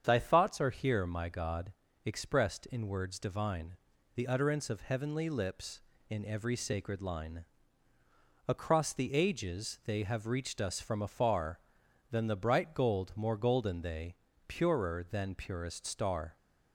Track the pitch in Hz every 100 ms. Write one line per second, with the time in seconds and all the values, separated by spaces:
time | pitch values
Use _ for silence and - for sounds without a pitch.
0 | - 120 - 165 185 - 139 - 131 113
1 | 87 85 85 90 82 82 87 - _ _
2 | - - - 143 104 - - 123 107 98
3 | 92 92 107 95 107 90 82 90 _ _
4 | _ - 120 127 143 151 - 110 - 131
5 | 147 151 165 139 95 - - - - _
6 | _ 107 104 107 117 120 - 104 - 95
7 | 95 82 80 82 80 _ _ _ _ _
8 | _ _ _ _ - 127 - 160 147 -
9 | 123 139 190 165 92 87 - - - 107
10 | 101 117 110 127 131 - 98 - - 107
11 | 104 - 120 98 78 85 _ _ _ _
12 | _ 113 113 101 117 139 180 156 127 98
13 | 92 - 110 107 120 127 104 87 85 80
14 | 82 - _ _ - - 170 147 90 85
15 | 87 104 98 92 - 90 85 - - -
16 | 101 85 80 - _ _ _